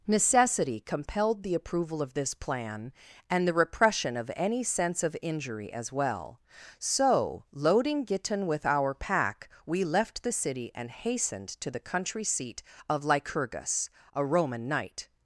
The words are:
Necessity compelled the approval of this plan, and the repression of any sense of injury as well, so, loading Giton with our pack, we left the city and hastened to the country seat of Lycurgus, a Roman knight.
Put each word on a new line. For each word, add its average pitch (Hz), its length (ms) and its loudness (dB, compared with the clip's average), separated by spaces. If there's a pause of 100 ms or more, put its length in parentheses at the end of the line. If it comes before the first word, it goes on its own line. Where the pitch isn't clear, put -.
Necessity 208 720 4
compelled 202 640 -2
the 190 100 -2
approval 165 480 -2
of 131 140 -4
this 143 180 -2
plan, 117 580 -6 (380)
and 180 180 4
the 170 60 2
repression 165 640 4
of 117 180 -6
any 226 280 -2
sense 175 400 0
of 160 180 -2
injury 131 500 -6
as 117 200 -8
well, 120 500 -2 (380)
so, 170 720 2
loading 240 520 2
Giton 196 440 -2
with 151 180 -2
our 139 280 4
pack, 139 560 -2 (160)
we 180 200 0
left 180 380 0
the 240 80 0
city 131 420 -4
and 120 160 -8
hastened 123 600 -4
to - 200 -8
the 120 100 -6
country 190 440 -4
seat - 400 -4 (260)
of 147 160 0
Lycurgus, 143 840 0 (240)
a 143 120 0
Roman 135 420 0
knight. 131 400 -6 (180)